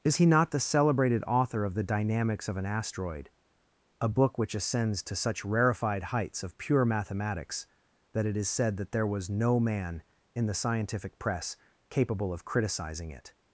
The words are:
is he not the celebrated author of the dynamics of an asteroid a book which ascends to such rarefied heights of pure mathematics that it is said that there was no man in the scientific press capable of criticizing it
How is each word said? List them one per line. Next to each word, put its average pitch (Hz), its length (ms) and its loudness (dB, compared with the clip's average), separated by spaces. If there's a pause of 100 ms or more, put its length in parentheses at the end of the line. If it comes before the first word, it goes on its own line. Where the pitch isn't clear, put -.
is 156 120 2
he 175 100 6
not 160 240 6
the 147 100 -2
celebrated 135 640 2
author 120 380 0
of 95 120 -2
the 104 80 0
dynamics 107 680 0
of 95 80 -4
an 95 80 -4
asteroid 95 640 -6 (720)
a 117 100 0
book 131 300 2
which 110 160 0
ascends 107 480 0
to - 140 -8
such - 280 -4
rarefied 107 600 0
heights 110 380 -4
of 90 140 -10
pure 135 300 2
mathematics 104 800 -4 (480)
that 110 100 0
it 104 140 0
is 101 100 -2
said 110 300 0
that 101 140 -6
there 110 140 0
was 101 220 -2
no 117 320 2
man 98 420 -2 (320)
in 120 120 0
the 104 80 0
scientific 110 640 -4
press - 400 -4 (320)
capable 104 420 0
of 85 140 -6
criticizing 85 640 -4
it - 240 -16 (200)